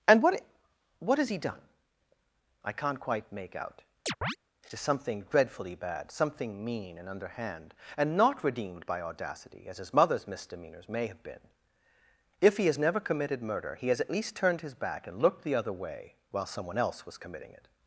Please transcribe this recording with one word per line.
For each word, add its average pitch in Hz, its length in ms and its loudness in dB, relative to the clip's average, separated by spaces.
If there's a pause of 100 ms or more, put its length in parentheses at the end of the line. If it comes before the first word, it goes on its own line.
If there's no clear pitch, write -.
"And 220 160 12
what 359 200 4 (540)
what 247 220 2
has 277 100 2
he 202 80 -2
done?" 139 240 -4 (1000)
"I 104 80 -4
can't 143 280 -2
quite 110 320 -4
make 95 240 -10
out; - 300 -10 (800)
it - 80 -14
is - 60 -10
something 127 440 -2
dreadfully 104 520 0
bad, 85 340 -8
something 120 540 -4
mean 104 340 -8
and 87 120 -12
underhand, 92 680 -10 (220)
and 151 200 0
not 247 280 4
redeemed 104 420 -4
by 90 140 -4
audacity, 82 640 -8
as 92 120 -10
his 95 140 -10
mother's 147 320 4
misdemeanors 87 640 -12
may 117 220 -2
have 95 120 -14
been. 69 200 -14 (1000)
If 202 180 8
he 196 80 4
has 143 120 4
never 175 220 2
committed 147 420 -2
murder, 92 320 -4
he 123 160 -4
has 123 120 4
at - 100 -2
least 208 240 -4
turned 175 260 2
his 143 140 -10
back 95 320 -6
and 92 120 -10
looked 180 260 4
the 147 100 0
other 110 180 -2
way 80 420 -10 (140)
while 98 160 -2
someone 92 320 -6
else 110 300 -2
was 82 100 -16
committing 85 380 -12
it." - 160 -20 (180)